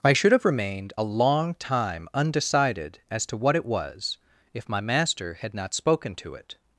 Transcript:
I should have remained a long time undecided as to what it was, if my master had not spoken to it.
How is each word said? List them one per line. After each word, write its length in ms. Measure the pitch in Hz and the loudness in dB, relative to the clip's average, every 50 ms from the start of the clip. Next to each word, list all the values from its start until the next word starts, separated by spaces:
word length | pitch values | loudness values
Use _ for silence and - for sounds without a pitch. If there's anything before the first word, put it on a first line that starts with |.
| - | 6
I 100 | 139 139 | 6 4
should 180 | - - 202 | 6 6 6
have 140 | 247 247 - | 6 6 4
remained 480 | 202 147 117 101 98 98 98 98 101 - | 2 2 2 -2 -2 -4 -6 -8 -8 -4
a 80 | - 110 | -2 -2
long 520 | 107 107 113 123 135 143 151 160 170 170 | -2 2 2 4 4 4 2 0 -2 -4
time 520 | _ - - 135 123 113 98 87 82 85 - - | _ -4 -2 0 0 0 -2 -4 -8 -12 -4 -2
undecided 880 | 135 147 160 151 151 - - - 143 139 131 110 92 76 78 - - _ _ | 0 0 2 0 0 0 2 2 2 2 2 0 -4 -8 -10 -10 -16 _ _
as 140 | 113 113 - | -6 -6 -4
to 100 | - 110 | -4 -4
what 180 | 107 117 139 147 | 0 2 2 2
it 100 | 170 - | 2 0
was, 520 | 117 113 95 73 69 69 - - - - _ _ _ _ _ _ _ - | 0 -2 -2 -2 -4 -10 -8 -8 -8 -8 _ _ _ _ _ _ _ -12
if 160 | 113 - - | -12 -6 -4
my 100 | 107 101 | -4 -4
master 560 | 104 110 123 147 165 165 - - 95 87 85 - | -2 0 0 0 0 0 -4 -4 -6 -8 -8 -8
had 120 | - 110 - | -10 -8 -6
not 200 | 104 95 92 - | -6 -6 -6 -6
spoken 420 | - _ 156 160 156 - 117 90 | -2 _ 2 2 2 0 -8 -10
to 200 | - - 82 69 | -8 -12 -12 -14
it. 200 | - - - - _ _ _ _ | -14 -16 -18 -20 _ _ _ _